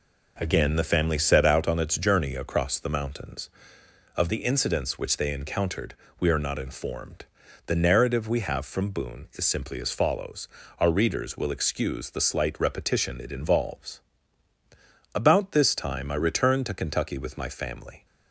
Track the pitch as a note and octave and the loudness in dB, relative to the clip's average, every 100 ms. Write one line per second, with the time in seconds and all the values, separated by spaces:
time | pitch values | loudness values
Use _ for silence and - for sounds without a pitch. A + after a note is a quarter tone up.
0 | _ _ _ - D#2 E2+ D2 D#2 D#2+ E2 | _ _ _ -6 2 4 4 2 2 2
1 | D#2+ D2+ - D#2+ D2+ D#2 E2 E2 D#2+ - | 2 0 4 6 6 4 2 0 -2 0
2 | G2+ G2 C#2+ C2 C2 - C2+ - D2 D2 | 2 2 0 -6 -4 -4 -2 -4 -2 -4
3 | C#2+ C#2 - - - _ - - - _ | -4 -8 -12 -12 -14 _ -20 -20 -20 _
4 | _ - E2+ A2+ A#2 C3+ - D#2+ C2 - | _ -2 0 0 -2 0 0 0 -2 -6
5 | C2+ - D2 C#2 C#2 - F#2+ - A#1 - | -4 -2 -2 -4 -4 -2 -2 -4 -10 -14
6 | - _ F2 D#2 C#2+ C#2 C#2 - C#2 B1 | -20 _ 2 2 0 -4 -8 -8 -8 -8
7 | G1+ - - _ - - - E2+ E2+ G2+ | -12 -16 -20 _ -20 -20 -2 2 6 6
8 | B2 A#2 A2 A#2+ F2 C#2 C2+ - G2+ F#2 | 6 2 0 -2 0 -4 -4 -2 -2 -2
9 | A#1+ A#1 C#2+ - - D2+ C2+ B1+ B1 - | -6 -10 -14 -4 -2 -2 -4 -6 -6 0
10 | E2 A1+ G1+ - - - - - F2 E2 | 0 0 -6 -12 -16 -18 -20 2 4 4
11 | A#2 B1+ A1+ - C#2+ C#2+ - - G#2 A#1+ | 2 0 -6 -4 -4 -2 -2 0 -2 -2
12 | - D2+ - - D#2 - C#2+ - - B2 | -6 -2 0 2 0 2 -2 0 -2 -2
13 | - B1 A#1+ C2 D#2+ E2+ B1 - - - | -2 -6 -8 -4 2 2 2 -8 -16 -18
14 | _ _ _ _ _ _ _ - _ _ | _ _ _ _ _ _ _ -20 _ _
15 | _ - A#2 F3+ F#3+ D3+ C#3 - C#2 C2+ | _ 2 6 6 4 2 2 0 -4 -4
16 | C#2 D2 E2 - B2+ C3+ B2 A2 E2 D#2 | -4 0 0 2 2 2 -2 -4 -2 -2
17 | D2 C#2 C2 - B1+ - C2 A1+ - - | -2 -4 -6 -6 -8 -6 -8 -8 -14 -18
18 | _ _ _ | _ _ _